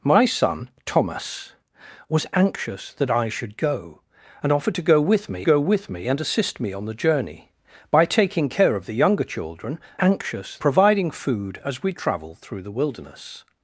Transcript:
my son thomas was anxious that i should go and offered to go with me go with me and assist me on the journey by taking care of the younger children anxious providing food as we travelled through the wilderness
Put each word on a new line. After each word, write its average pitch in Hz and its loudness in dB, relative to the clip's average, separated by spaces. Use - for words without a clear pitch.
my 180 6
son 92 -2
thomas - -2
was 156 0
anxious - -2
that 127 -2
i 117 2
should 107 -8
go 101 -4
and 143 0
offered 147 2
to 160 -2
go 156 8
with 202 2
me 92 -4
go 151 6
with 180 0
me 92 -6
and 139 0
assist - -4
me 107 -2
on 98 -8
the 110 -6
journey 120 -2
by 160 6
taking 175 0
care 147 2
of 92 -6
the - -8
younger 151 2
children 92 -8
anxious 185 -2
providing 185 4
food 101 -4
as 135 -6
we 190 -2
travelled 82 -6
through 98 -12
the 101 -12
wilderness - -8